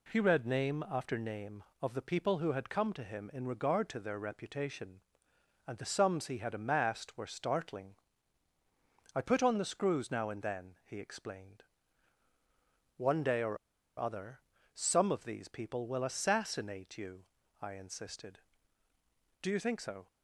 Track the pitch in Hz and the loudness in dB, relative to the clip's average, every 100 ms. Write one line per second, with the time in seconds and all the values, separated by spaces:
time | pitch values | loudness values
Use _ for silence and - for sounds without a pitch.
0 | - 226 202 160 117 131 135 147 202 131 | 2 4 6 6 4 2 2 0 -2 -2
1 | - 117 113 107 104 104 - _ 131 127 | 0 -2 0 -4 -6 -12 -16 _ -4 -4
2 | - 175 202 180 165 135 127 - 214 185 | 0 0 2 2 2 0 0 0 0 -2
3 | 104 107 104 135 127 117 143 185 208 123 | -6 -8 -6 -4 -4 0 2 2 0 -4
4 | 104 104 104 - 113 139 143 - 95 92 | -4 -4 -4 -6 -8 -4 -4 -6 -12 -12
5 | _ _ _ _ _ _ - 120 131 - | _ _ _ _ _ _ -10 -8 -2 6
6 | 190 170 - 123 113 104 110 151 113 110 | 6 6 -2 -4 -4 -4 2 4 4 0
7 | - - 107 - 127 135 - 101 95 98 | -10 -10 -10 -4 0 0 -2 -10 -12 -20
8 | _ _ _ _ _ _ _ _ _ _ | _ _ _ _ _ _ _ _ _ _
9 | - 139 - 247 254 214 185 - 196 160 | -6 -6 2 4 6 4 -2 2 2 2
10 | 117 120 107 104 104 95 92 90 _ 104 | 2 0 0 -2 -2 -2 -6 -20 _ -10
11 | - - 110 95 95 101 - _ _ _ | -10 -10 -8 -10 -14 -20 -20 _ _ _
12 | _ _ _ _ _ _ _ _ _ - | _ _ _ _ _ _ _ _ _ 0
13 | 127 160 131 120 113 107 _ _ _ - | 2 4 2 2 2 -2 _ _ _ -4
14 | 117 107 101 127 _ _ _ - - 170 | -4 -4 -10 -16 _ _ _ -4 4 6
15 | 196 131 117 107 101 - 110 123 117 131 | 6 2 -2 -8 -8 -8 -4 -4 -2 -2
16 | 127 - - 214 208 - 104 98 95 - | -2 0 2 2 2 -4 -4 -8 -10 -8
17 | 98 92 95 _ _ _ 104 98 95 - | -8 -8 -18 _ _ _ -8 -8 -10 -10
18 | 104 - 101 95 _ _ _ _ _ _ | -10 -10 -12 -16 _ _ _ _ _ _
19 | _ _ _ _ 185 202 233 226 - 98 | _ _ _ _ 0 2 0 0 -4 -8
20 | 92 _ | -12 _